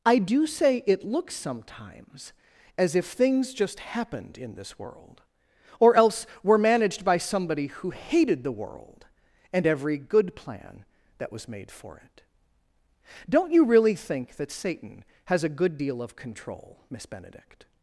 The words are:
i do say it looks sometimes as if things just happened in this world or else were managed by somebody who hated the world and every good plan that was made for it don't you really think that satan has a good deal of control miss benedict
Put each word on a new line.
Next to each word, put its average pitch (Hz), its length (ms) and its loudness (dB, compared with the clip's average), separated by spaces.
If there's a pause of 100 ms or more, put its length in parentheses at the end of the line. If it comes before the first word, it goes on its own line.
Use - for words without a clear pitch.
i 240 120 6
do 247 300 2
say 269 400 0
it 190 160 2
looks 311 320 -6
sometimes - 960 -14 (440)
as 175 180 0
if 175 100 2
things 262 480 0
just - 260 -4
happened - 580 -10
in 123 180 -12
this - 240 -16
world - 420 -16 (580)
or 233 160 8
else 226 300 4 (180)
were 214 140 6
managed 214 480 2
by 180 120 4
somebody 165 500 -4
who - 240 -8
hated 247 520 0
the 135 80 -4
world - 540 -12 (480)
and 180 140 0
every 151 300 0
good 185 380 0
plan 98 500 -16 (340)
that - 120 -8
was 110 160 -14
made 101 220 -14
for 80 320 -20
it - 220 -20 (1040)
don't 311 220 2
you 330 140 6
really 226 300 6
think 131 420 -8
that 143 140 -8
satan 127 520 -10 (220)
has 180 180 0
a 165 60 -2
good 156 280 -2
deal 139 260 -6
of 120 140 -12
control - 640 -14 (100)
miss 110 160 -14
benedict - 600 -20 (180)